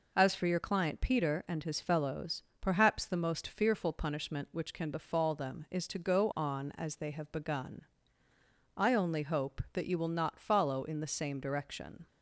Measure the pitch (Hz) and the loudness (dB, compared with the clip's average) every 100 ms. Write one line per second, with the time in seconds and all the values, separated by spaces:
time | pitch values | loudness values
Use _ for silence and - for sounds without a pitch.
0 | _ - 190 - 175 170 - 196 165 - | _ 4 4 4 2 2 2 0 0 0
1 | - 254 160 156 - 160 160 156 - 170 | 2 4 4 0 -2 -4 -2 -4 2 2
2 | 139 151 160 - _ _ 196 180 214 - | 2 -2 -6 -8 _ _ -2 4 4 4
3 | - 175 165 165 - - 220 220 170 - | -4 -2 0 -2 -6 0 2 2 -2 -2
4 | 156 147 - 147 - 165 156 - 160 151 | -4 -4 -4 -6 -4 -6 -6 -6 -6 -6
5 | - 165 160 147 131 - - 180 - 185 | -2 0 0 -2 -6 -8 -6 -6 -6 -6
6 | 170 185 214 - 147 139 143 - 160 - | 0 2 2 0 -2 -2 -6 -6 -8 -6
7 | 151 147 151 160 151 143 127 104 - _ | -6 -6 -8 -6 -4 -4 -4 -12 -16 _
8 | _ _ _ _ _ _ _ - 208 240 | _ _ _ _ _ _ _ 0 4 4
9 | 175 156 143 156 135 - - - - 175 | 4 0 2 0 0 -4 -6 -4 -2 0
10 | 165 165 160 - - 208 151 135 - 156 | 0 0 -2 -4 2 4 4 0 -2 -4
11 | 156 - 147 139 135 143 - - 71 - | -4 -4 -4 -4 -2 -4 -4 -12 -12 -14
12 | 165 _ | -20 _